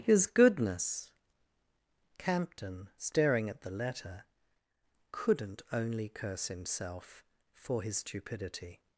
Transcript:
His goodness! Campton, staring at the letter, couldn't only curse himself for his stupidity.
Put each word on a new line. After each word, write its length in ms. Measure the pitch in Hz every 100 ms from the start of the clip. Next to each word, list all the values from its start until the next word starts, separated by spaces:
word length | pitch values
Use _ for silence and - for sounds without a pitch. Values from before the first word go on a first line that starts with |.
His 240 | - 214
goodness! 840 | 196 - 247 190 107 87 - - - _ _ _ _ _ _ _ _ _ _ -
Campton, 720 | - 180 175 - 98 92 98 _
staring 520 | - 156 151 120 107
at 140 | -
the 80 | 92
letter, 540 | 95 123 - - 95 - _ _ _ _ _ _ _ _
couldn't 500 | - - 208 101 95 -
only 360 | 120 113 113 107
curse 400 | - 104 95 -
himself 760 | 90 92 - 92 90 - - _ _ _
for 300 | _ - 120
his 160 | 104 101
stupidity. 880 | - 101 - 107 95 - 87 82 _